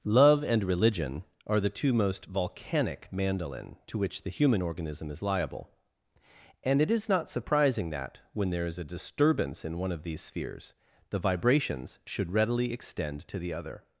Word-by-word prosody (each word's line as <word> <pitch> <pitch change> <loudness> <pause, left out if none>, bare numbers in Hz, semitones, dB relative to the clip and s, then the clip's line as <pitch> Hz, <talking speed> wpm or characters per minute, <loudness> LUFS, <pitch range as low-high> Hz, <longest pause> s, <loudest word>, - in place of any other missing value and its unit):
Love 145 +7 +8
and 115 -7 +2
religion 90 - +1 0.2
are 105 0 +3
the 100 0 +1
two 125 +7 +1
most 100 -4 +1
volcanic 95 -1 -2
mandolin 95 -6 -3
to - - -5
which 95 0 -2
the 95 - -5
human 130 -3 +4
organism 80 -3 -5
is 75 - -10
liable, 95 -7 -2 0.9
and 135 +2 +4
it 155 - +3
is 225 -1 +2
not 185 -5 +2
surprising 125 - +2
that, 65 -4 -6
when 100 -3 0
there 85 -1 -1
is 85 +1 -5
a - - -4
disturbance 90 - +1
in 80 +1 -5
one 95 +1 -2
of 85 -3 -5
these 80 -1 -6
spheres, - - -7 0.4
the - - -1
vibrations 95 - +1
should 85 - -3
readily 120 +3 +2
extend 75 - -5
to - - -6
the 90 -1 -4
other. - - -8
95 Hz, 170 wpm, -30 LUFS, 85-120 Hz, 0.9 s, Love